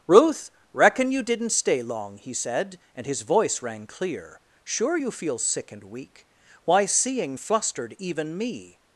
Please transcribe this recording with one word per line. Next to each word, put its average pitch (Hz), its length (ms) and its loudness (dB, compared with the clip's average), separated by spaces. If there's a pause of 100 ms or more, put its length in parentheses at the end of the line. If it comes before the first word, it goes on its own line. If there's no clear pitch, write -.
"Ruth 202 440 8 (220)
reckon 214 380 6
you 262 120 -2
didn't 233 280 -2
stay 139 320 2
long," 107 340 -6
he 127 160 -12
said, 165 460 -4 (160)
and 123 100 -12
his 135 160 -4
voice 156 400 0
rang 110 260 -10
clear. 104 540 -8 (220)
"Sure 311 340 -2
you 269 160 -2
feel 147 260 -4
sick - 340 -4
and 104 120 -16
weak. 113 440 -16 (380)
Why, 196 200 4
seeing 185 520 -2
flustered 127 640 -4
even 160 380 -6
me!" 143 420 -8 (160)